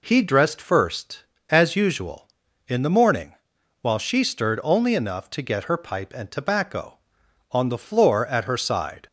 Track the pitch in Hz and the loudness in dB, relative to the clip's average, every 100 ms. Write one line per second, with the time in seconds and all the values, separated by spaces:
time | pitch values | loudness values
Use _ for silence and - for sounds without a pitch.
0 | - 240 196 135 156 - - 165 87 - | 2 2 4 4 4 -2 0 2 2 -4
1 | - - _ _ _ 156 170 196 202 - | -12 -20 _ _ _ 2 2 2 0 -2
2 | 87 78 _ _ _ _ - 123 143 202 | -8 -12 _ _ _ _ -6 -2 2 4
3 | 233 98 78 _ _ _ _ _ 120 110 | 4 2 -4 _ _ _ _ _ -2 -2
4 | - - - - 110 110 151 196 240 214 | -2 -2 -2 -2 -2 -2 0 2 2 0
5 | 107 92 - - 135 101 - 170 - 95 | -2 -6 -8 -12 -4 -6 -4 -6 -4 -10
6 | 98 127 104 - 139 208 185 95 - _ | -8 -14 -10 -8 -4 -4 -4 -8 -12 _
7 | _ _ _ _ _ 123 127 120 - 214 | _ _ _ _ _ -2 -2 -4 -2 4
8 | 190 107 120 123 - 123 - 101 73 - | 4 4 0 -2 -2 -4 -2 -4 -4 -10
9 | - | -20